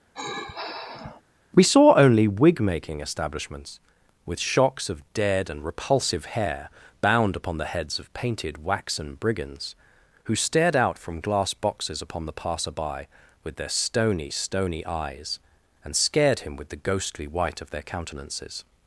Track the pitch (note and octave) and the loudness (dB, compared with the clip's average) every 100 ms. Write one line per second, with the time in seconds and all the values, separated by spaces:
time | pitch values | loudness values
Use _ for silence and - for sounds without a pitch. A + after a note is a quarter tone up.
0 | _ - G4+ G#4 - - E4 - - - | _ -12 -10 -8 -10 -10 -10 -10 -12 -14
1 | - - _ _ _ - F#3+ C#4 D4 - | -16 -18 _ _ _ 6 8 10 10 10
2 | C#3 A2+ G#2+ G2 D#3 E3 G2+ E2 - D2+ | 8 8 4 6 6 6 0 0 -4 -8
3 | D2 - D#2 D2 - C#2+ C#2+ - _ _ | -6 -4 -4 -6 -10 -12 -16 -20 _ _
4 | _ _ - E2+ - - C3 - - E2 | _ _ -10 -6 0 2 2 2 -8 -8
5 | - - G2+ F#2+ F#2+ D2 D2+ - - C3+ | -6 -2 0 0 -2 -6 -8 -8 0 2
6 | - - - A#2+ G2 C#2 D2 - - _ | 2 -4 -4 -2 -2 -4 -10 -20 -20 _
7 | G2+ A#2 G#2+ E2+ - D#2+ D2+ F2 D#2 - | 4 4 4 0 -4 -4 -4 -4 -6 -8
8 | D#2+ - B2+ A2 D#2+ D2+ D#2 F#2+ - - | -10 -6 -4 -4 -6 -6 -4 -4 -4 -8
9 | D2+ C2+ A2 A2+ C#2 C#2 - - _ _ | -8 -2 -2 -2 -6 -10 -14 -16 _ _
10 | _ _ - A2 - D#3+ E3+ C#3+ G#2+ E2 | _ _ -4 -2 0 2 4 4 2 0
11 | - E2 G#2 G2+ F#2+ - G#2 - - D#2 | -8 -6 0 2 0 0 -2 -2 -8 -8
12 | E2+ F2 D#2 - E2+ E2 - D#2 D2+ C#2 | -8 -8 -8 -6 -4 -4 -4 -4 -6 -6
13 | C#2 - - _ D#2+ C#2 D2 - - A#2+ | -12 -20 -20 _ -12 -8 -6 -4 -2 0
14 | A2+ F2+ C#2+ - - F#2+ F#2+ D#2+ E2+ E2 | 2 0 -4 -8 -4 -2 -2 -2 -4 -6
15 | D2 C#2 D2+ - _ _ _ _ D2 D2+ | -6 -8 -10 -10 _ _ _ _ -6 -2
16 | - D3+ D3 - - C#2+ C#2+ D2 - G2 | 0 4 2 2 -4 -10 -10 -8 -2 -2
17 | - - D2 E2 E2 - E2 D2+ - F2 | -4 -8 -6 -2 -2 -4 -10 -10 -8 -8
18 | D#2+ C#2+ C#2 - - - - _ | -8 -10 -10 -10 -10 -14 -16 _